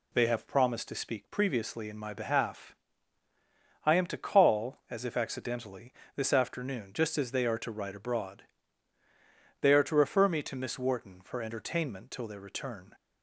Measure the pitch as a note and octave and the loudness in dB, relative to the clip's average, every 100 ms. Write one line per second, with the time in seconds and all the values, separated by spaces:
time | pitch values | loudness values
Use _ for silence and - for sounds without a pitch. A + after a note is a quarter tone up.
0 | _ B2 A#2 A2+ - C#3 B2+ A#2 - A2+ | _ 2 2 2 0 2 2 0 -6 -8
1 | - A2 _ - G3+ B2+ - - G#2+ G#2+ | -6 -8 _ 0 0 0 -2 -8 -8 -8
2 | G#2+ G#2 G#2 C#3+ A2 F#2+ - - _ _ | -8 -8 0 2 2 -6 -20 -20 _ _
3 | _ _ _ _ _ _ _ _ - E3+ | _ _ _ _ _ _ _ _ 2 2
4 | F3 C3+ - G3+ D#3 G#2+ A#2+ - _ A#2+ | 0 -6 4 8 8 6 -2 -10 _ -6
5 | B2 B2 A2+ - A#2 A#2+ G#2+ F#2+ A2+ - | -4 -2 -4 -6 -6 -6 -8 -14 -16 -20
6 | - - C3+ C#3 B2 - B2+ B2+ G2 G2+ | -14 -6 2 2 2 -4 -6 -6 -8 -2
7 | D#3 - B2 B2+ B2 A2+ - G#2+ G2 G2+ | -2 0 -2 0 0 -2 -4 -6 -6 -6
8 | A#2 A#2+ G2 G2 - _ _ _ _ _ | -4 -2 -4 -12 -20 _ _ _ _ _
9 | _ _ _ _ _ _ C#3 C#3+ C#3+ D3+ | _ _ _ _ _ _ 6 6 6 2
10 | C#3+ G3 G3 D#3+ - C3 B2+ - B2+ B2 | 4 4 4 2 -4 -6 -6 -2 -2 -2
11 | G2+ F#2 - B2 A2+ A2+ - E3+ D3+ F#2+ | -6 -18 -8 -6 -6 -6 -4 -4 -4 -8
12 | A#2+ - A2+ G2+ G2 - C#3 G2+ F#2+ - | -10 -8 -8 -8 -8 -8 -8 -10 -14 -20
13 | _ _ | _ _